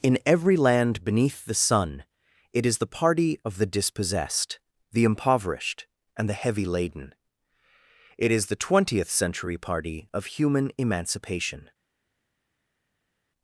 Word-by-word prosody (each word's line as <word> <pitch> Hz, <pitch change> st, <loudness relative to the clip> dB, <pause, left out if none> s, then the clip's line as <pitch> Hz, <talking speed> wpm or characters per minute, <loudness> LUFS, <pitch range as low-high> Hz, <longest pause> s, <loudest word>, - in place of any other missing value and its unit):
In 130 Hz, -1 st, +5 dB
every 175 Hz, +4 st, +5 dB
land 120 Hz, -6 st, +3 dB
beneath 120 Hz, +6 st, +1 dB
the 110 Hz, -, -5 dB
sun 90 Hz, -, +2 dB, 0.5 s
it 120 Hz, 0 st, 0 dB
is 120 Hz, -2 st, +3 dB
the -, -, -2 dB
party 165 Hz, -1 st, +1 dB
of 110 Hz, -4 st, -8 dB
the 110 Hz, -, +2 dB
dispossessed, 100 Hz, -1 st, -1 dB, 0.3 s
the 115 Hz, +1 st, +3 dB
impoverished 115 Hz, -1 st, 0 dB, 0.3 s
and 110 Hz, -, -3 dB
the 100 Hz, -1 st, -4 dB
heavy 105 Hz, -5 st, -1 dB
laden. 85 Hz, -6 st, -5 dB, 1.0 s
It 115 Hz, -, +1 dB
is 110 Hz, -3 st, +2 dB
the 105 Hz, -, -4 dB
twentieth 185 Hz, -, +2 dB
century 90 Hz, 0 st, 0 dB
party 85 Hz, +1 st, -7 dB
of 100 Hz, -1 st, -5 dB
human 140 Hz, -2 st, 0 dB
emancipation. 95 Hz, -5 st, -3 dB
110 Hz, 125 wpm, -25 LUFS, 90-130 Hz, 1.0 s, In